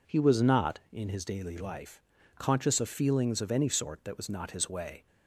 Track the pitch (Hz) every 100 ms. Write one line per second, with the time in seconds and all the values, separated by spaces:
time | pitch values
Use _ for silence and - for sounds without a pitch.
0 | _ 156 147 117 123 131 78 - _ -
1 | 104 98 - 98 90 85 95 76 71 -
2 | _ _ _ _ - 135 147 - 113 -
3 | 139 135 123 110 104 120 147 - - 78
4 | - - - 98 90 90 - 92 80 -
5 | _ _